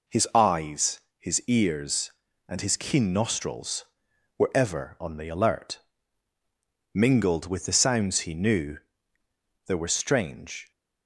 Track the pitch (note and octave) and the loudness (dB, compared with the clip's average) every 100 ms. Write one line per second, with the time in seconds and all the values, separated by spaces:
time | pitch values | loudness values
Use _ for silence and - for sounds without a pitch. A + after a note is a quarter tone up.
0 | _ A#2 - A#2 G#2+ E2 D#2 D2 - - | _ -2 4 6 6 4 -4 -4 -4 -4
1 | _ _ F#2 E2+ - A#2+ F#2+ D2+ C#2+ - | _ _ -4 -4 0 2 2 0 -4 -6
2 | - _ _ _ - G#2 G2+ - - D3 | -6 _ _ _ -12 -6 -4 -4 0 2
3 | G#2 F#2+ A#2 - D#2 A#1+ C#2 - - _ | 2 0 0 -4 -6 -8 -8 -10 -12 _
4 | _ _ _ _ - C3+ A#2+ D#2+ C2+ - | _ _ _ _ 2 2 0 -2 -8 -10
5 | E2 D#2 D#2+ E2+ A2 E2 - - _ _ | -10 -8 -8 0 0 0 -8 -16 _ _
6 | _ _ _ _ _ _ _ _ _ F#2+ | _ _ _ _ _ _ _ _ _ 2
7 | A#2+ B2+ G2 D#2+ E2+ F#2 - - C3+ A#2+ | 4 4 4 0 -2 -6 -2 0 2 2
8 | G2+ - - D#2+ G#2 G2+ D2 D2+ _ _ | 0 -2 -4 -2 2 2 -2 -12 _ _
9 | _ _ _ _ _ _ - F2+ E2 - | _ _ _ _ _ _ -6 -4 -2 -4
10 | - C3+ E2 B1+ E2+ - - _ _ _ | 0 0 0 -10 -14 -16 -16 _ _ _